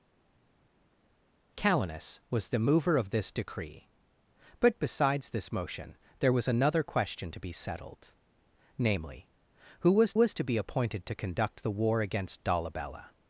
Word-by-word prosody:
Calenus 80 -4 +1
was 115 -5 0
the 120 - 0
mover 150 +6 +4
of 105 -6 -1
this 105 -4 +1
decree. - - -8 0.7
But 240 -1 +5
besides 140 -1 +1
this - - -3
motion - - -6 0.2
there 130 - +5
was 125 0 +2
another 145 +7 +3
question 85 - -2
to - - -11
be 90 - -9
settled - - -7 0.7
namely, 100 -9 -2 0.5
who 175 - +7
was 220 +2 +5
was 230 0 +4
to - - -3
be 120 -4 0
appointed 110 -2 -2
to 115 - -4
conduct 105 +2 -3
the 110 - -1
war 110 +2 +1
against 100 -3 -3
Dolabella. 85 -2 -4
115 Hz, 140 wpm, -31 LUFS, 100-140 Hz, 0.7 s, who